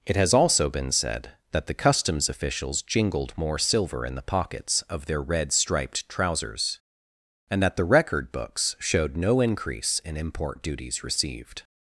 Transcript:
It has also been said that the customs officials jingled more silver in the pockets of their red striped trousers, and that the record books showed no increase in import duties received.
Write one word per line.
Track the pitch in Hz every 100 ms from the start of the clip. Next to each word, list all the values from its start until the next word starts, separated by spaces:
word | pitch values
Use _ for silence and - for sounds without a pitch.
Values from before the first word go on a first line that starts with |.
It | -
has | 98 92
also | 123 165 - 73
been | 69 67
said | - 60 57 - - _
that | 82 -
the |
customs | 78 139 - - 78 -
officials | 69 76 - 67 -
jingled | - 117 107 78 67 -
more | 78 76
silver | - 113 87 62
in | 62
the | 65
pockets | - 95 - - - -
of | - 82
their | 73 76
red | 71 85 73
striped | - - 80 65 - -
trousers, | - 92 78 55 53 - - _ _ _ _ _ _ _
and | 98
that | 95
the | -
record | 87 139 - 73 65
books | 65 57 - - -
showed | - 87 76
no | 73 92 127
increase | 120 104 - 55 - -
in | 82 78
import | 80 - 76 -
duties | 82 69 62 -
received. | - - 73 60 58 - - _